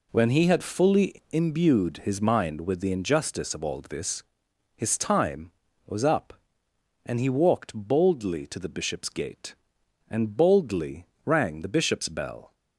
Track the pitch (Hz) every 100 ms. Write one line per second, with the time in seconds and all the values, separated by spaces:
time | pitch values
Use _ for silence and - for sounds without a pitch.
0 | _ 101 117 139 170 175 - - 185 196
1 | 190 - _ 156 165 151 170 117 87 -
2 | - 98 107 113 82 76 85 90 95 92
3 | 90 151 - - 73 76 78 69 67 73
4 | - - _ _ _ _ _ _ 113 -
5 | - 202 95 71 85 _ _ _ - 104
6 | 139 135 _ - _ _ _ _ _ _
7 | - 120 131 131 175 135 - 113 101 139
8 | 185 147 104 82 71 98 87 85 - 87
9 | - - 69 - - - _ _ _ _
10 | _ 110 110 107 175 196 139 92 71 78
11 | - _ - 156 101 78 90 143 - 110
12 | - 78 67 57 - _ _